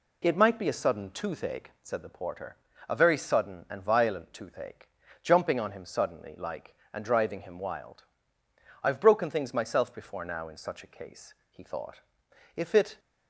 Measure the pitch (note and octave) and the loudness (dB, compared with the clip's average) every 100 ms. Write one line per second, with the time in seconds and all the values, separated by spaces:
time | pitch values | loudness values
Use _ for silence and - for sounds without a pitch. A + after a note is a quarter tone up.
0 | _ _ E3+ E3 A3 A#3 F#3 - C#3 G#2+ | _ _ 0 6 4 6 -2 2 0 0
1 | G2 - G#3 D#3 E2 C2 - _ - G2 | -6 -6 -6 -4 -6 -6 -12 _ -10 -10
2 | F2 - F2 D2 - - _ _ - A2+ | -10 -8 -8 -8 -12 -16 _ _ -8 4
3 | E3+ D3 - A#2+ G2+ F2+ - G2+ F#2 A#2 | 4 4 0 0 0 -12 -12 -8 2 4
4 | A#2 F#2 E2+ - F#2+ - G#1 - - _ | 4 0 -10 -16 -16 -12 -14 -14 -20 _
5 | _ - - F3 F3 C3 G#2 G2 F2+ - | _ -14 4 4 6 0 -2 -6 -6 -2
6 | F#2+ D#2+ D#2+ - E2+ D#2+ - _ _ - | -2 -2 -16 -10 -8 -8 -14 _ _ -12
7 | G#2+ A#2 A2 G2 F#2 F2 F#2+ D#2 A1+ - | 0 2 2 -4 -12 -8 -6 -6 -10 -20
8 | _ _ _ _ _ _ - - - C3+ | _ _ _ _ _ _ -20 -4 -4 6
9 | A3 G#3+ E3 D#3+ B2+ B2+ A2+ C#3 A#2+ - | 6 6 0 -4 -2 -2 0 0 0 -4
10 | - F#2+ F2 E2 E2 D#2 - F2 - - | -12 -10 -6 -6 -8 -10 -10 -12 -16 -16
11 | D2 - - _ _ - - C2 G1+ - | -16 -16 -20 _ _ -20 -10 -8 -8 -16
12 | _ _ _ _ _ - E3 G#3+ G3 - | _ _ _ _ _ -8 4 4 4 -8
13 | _ _ | _ _